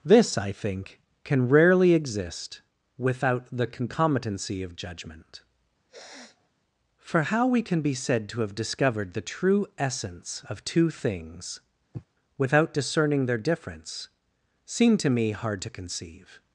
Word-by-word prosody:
This, 220 +2 +7
I 100 0 -3
think, 95 -1 -8 0.2
can 130 -4 +1
rarely 175 +6 +8
exist 105 - -3 0.4
without 125 0 0
the 125 -2 -2
concomitancy 115 - -2
of 90 -2 -12
judgment; 80 -2 -13 1.6
for 170 - 0
how 225 +9 +1
we 245 -2 +3
can 185 -7 -2
be 145 -2 0
said 125 -5 -2
to 115 +3 -6
have 100 -3 -4
discovered 110 - -1
the - - -5
true 195 +2 0
essence 125 - -5
of - - -11
two 165 -1 +2
things, 90 - -7 0.8
without 150 +4 +3
discerning 145 -1 +1
their 120 -1 0
difference, 100 - -5 0.5
seem 235 -2 +4
to 150 - +1
me 115 -3 +1
hard 105 -1 -5
to 115 - -7
conceive. 90 -3 -11
125 Hz, 130 wpm, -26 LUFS, 100-155 Hz, 1.6 s, rarely